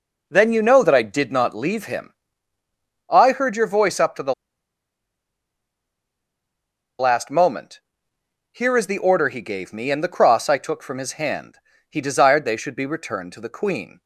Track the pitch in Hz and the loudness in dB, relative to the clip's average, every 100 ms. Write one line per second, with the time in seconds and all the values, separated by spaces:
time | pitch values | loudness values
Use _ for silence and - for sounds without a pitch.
0 | _ _ _ 165 226 226 214 - 165 135 | _ _ _ 2 4 2 4 6 6 4
1 | 107 143 131 131 120 104 147 220 156 101 | 2 -4 -2 0 -2 -2 -6 -6 -8 -10
2 | - _ _ _ _ _ _ _ _ _ | -12 _ _ _ _ _ _ _ _ _
3 | _ 170 247 254 262 214 214 202 202 - | _ 4 4 2 -4 -4 -2 0 -2 0
4 | 165 - 139 127 _ _ _ _ _ _ | -4 -2 -8 -8 _ _ _ _ _ _
5 | _ _ _ _ _ _ _ _ _ _ | _ _ _ _ _ _ _ _ _ _
6 | _ _ _ _ _ _ _ _ _ - | _ _ _ _ _ _ _ _ _ -2
7 | 127 120 - 147 175 95 - - _ _ | 0 0 0 2 2 0 -14 -20 _ _
8 | _ _ _ _ _ - 247 247 196 196 | _ _ _ _ _ -6 -2 -2 -2 -2
9 | 185 185 139 127 104 98 90 107 127 143 | 0 2 0 -4 -8 -10 -8 -10 -6 -4
10 | 165 - 175 113 - 139 - 156 - 131 | -6 2 4 4 2 -2 -2 -10 -10 -10
11 | 127 - 151 90 60 _ _ _ _ 156 | -10 -8 -6 -6 -10 _ _ _ _ -8
12 | 139 135 139 147 127 113 - 127 135 156 | -4 4 4 4 0 -6 -8 -8 -8 -8
13 | - 107 90 98 113 - 202 147 82 - | -8 -10 -10 -14 -16 -6 -4 -4 -8 -20